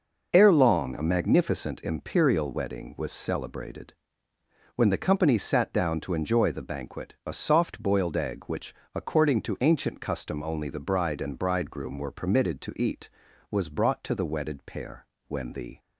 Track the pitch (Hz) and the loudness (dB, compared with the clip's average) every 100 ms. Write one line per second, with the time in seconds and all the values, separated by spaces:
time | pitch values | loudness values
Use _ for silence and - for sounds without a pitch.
0 | _ _ _ 180 208 160 127 87 65 60 | _ _ _ 6 8 8 6 6 0 -2
1 | 80 90 95 156 - - 78 69 90 78 | 2 2 4 4 4 -2 -2 -4 -4 -4
2 | - 180 151 90 73 64 65 60 60 73 | -2 2 4 2 0 -4 -4 -8 -10 -6
3 | 76 - - 85 65 65 57 58 - _ | -6 -6 -4 -4 -4 -8 -10 -12 -16 _
4 | _ _ _ _ _ _ _ - 110 92 | _ _ _ _ _ _ _ 0 2 2
5 | - 190 160 113 - 127 113 104 87 80 | 2 4 4 2 2 0 2 0 0 0
6 | - 82 76 117 95 73 67 71 64 - | -2 -2 2 2 2 -2 -6 -8 -8 -10
7 | - - - - - 156 170 - 101 98 | -12 -12 -10 -8 2 2 2 -4 0 2
8 | 87 80 69 62 - - - - _ - | 2 -2 -4 -6 -6 -6 -8 -18 _ -10
9 | - 156 156 120 - 95 143 165 - - | -2 2 2 2 0 0 2 2 0 -6
10 | - 87 - 76 80 80 76 76 73 95 | -6 -4 -4 -6 -4 -4 -4 -6 -2 0
11 | 85 73 73 65 92 92 78 73 65 69 | 0 -2 -6 -2 -2 -2 -4 -8 -8 -6
12 | 71 - 90 117 98 71 - - 117 - | -8 -4 0 2 0 -4 -8 -2 -2 -2
13 | - _ _ _ _ 101 82 76 117 - | -14 _ _ _ _ -2 -2 0 0 -2
14 | - 104 82 76 71 73 - - 57 55 | -6 -4 -2 -2 -4 -8 -10 -10 -10 -14
15 | _ _ _ 71 62 67 60 58 _ | _ _ _ -6 -6 -8 -10 -14 _